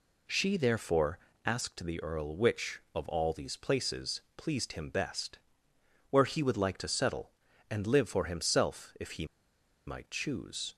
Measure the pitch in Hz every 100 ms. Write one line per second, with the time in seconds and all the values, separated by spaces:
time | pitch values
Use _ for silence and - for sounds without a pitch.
0 | _ _ - - 196 202 123 113 - 82
1 | 76 - - _ - 120 - - 85 82
2 | 78 80 76 80 113 - - - _ 82
3 | 76 80 80 80 - - - 135 - 65
4 | 65 - _ - - 139 - 87 73 95
5 | 85 - - - _ _ _ _ _ _
6 | _ 135 127 160 131 104 95 - - -
7 | 127 71 - _ _ _ _ 107 101 143
8 | 117 101 87 85 - 139 85 - - -
9 | - - 78 _ _ _ _ _ - 131
10 | - - - 113 50 - -